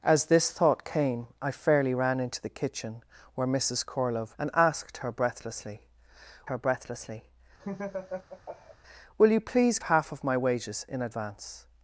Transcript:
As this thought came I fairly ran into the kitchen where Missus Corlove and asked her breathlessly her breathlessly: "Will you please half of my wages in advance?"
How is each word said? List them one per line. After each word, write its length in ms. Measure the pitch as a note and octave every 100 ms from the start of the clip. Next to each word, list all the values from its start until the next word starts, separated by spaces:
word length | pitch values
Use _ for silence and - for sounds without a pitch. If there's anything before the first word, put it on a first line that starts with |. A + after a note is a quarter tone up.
As 220 | - D#3
this 260 | - E3 -
thought 320 | - E3 B2+
came 440 | - D#3+ C#3 A#2+ A#2 -
I 80 | C#3
fairly 420 | - - D3 C3+
ran 260 | B2+ C3 C3
into 220 | B2 -
the 80 | A2
kitchen 540 | - C3+ - A2+ A2+ _ - -
where 100 | -
Missus 380 | B2+ C3 - B2
Corlove 520 | - - B2+ A2+ A2 -
and 140 | D3
asked 440 | - E3 D3 - -
her 140 | B2
breathlessly 720 | A2+ B2 - A2+ - A2 G#2 _ _ _ - - -
her 140 | - B2+
breathlessly: 680 | C3 B2+ - A#2+ - A2+ - _ _ _ G3+ F#3+ G3 G3 F#3 F#3 _ F#3 - - - - - - - _
"Will 160 | G#3+
you 80 | A3
please 380 | A3 B3 A#3+ A3
half 280 | - D#3+ D3+
of 120 | C#3+
my 120 | C#3
wages 520 | B2+ B2+ B2 A2 G#2+ -
in 140 | C3
advance?" 640 | A#2+ A2+ G#2 G#2 - - _ _